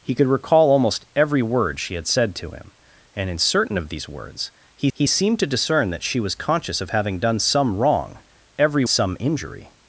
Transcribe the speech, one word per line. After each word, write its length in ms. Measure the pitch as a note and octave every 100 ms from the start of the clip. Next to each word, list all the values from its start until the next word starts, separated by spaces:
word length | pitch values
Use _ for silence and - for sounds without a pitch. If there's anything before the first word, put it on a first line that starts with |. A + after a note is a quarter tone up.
He 140 | -
could 120 | B2+ C3
recall 440 | C3+ - D#3+ D#3
almost 340 | C#3 A#2 - -
every 260 | - D3+ C#3+
word 380 | A2+ B2 F#2 C#2+
she 160 | -
had 120 | E2+ E2
said 280 | - A2+
to 160 | F2+ D#2
him, 200 | - - _ _ - _
and 140 | G2+ F#2+
in 80 | F2
certain 400 | - G3 G#3+ G2
of 120 | D#2
these 200 | D#2+ -
words 420 | C#2+ G#1 - - _ _
he 140 | _ C#3
he 140 | -
seemed 320 | C#3+ - G3 A#3
to 80 | D#3
discern 440 | B2+ - D#3+ G#2
that 100 | E2+
she 180 | - B2+
was 140 | G2+
conscious 480 | - - E3 - -
of 80 | F2+
having 300 | A2 G#2 F#2
done 180 | A2+ A2+
some 380 | - C#3+ C3+
wrong, 420 | F#2+ C3+ G#2+ A1 - _ _ _ -
every 260 | D3+ D3 A#2+
some 280 | - G2 F2+
injury. 500 | B2+ D3+ D#2 - - _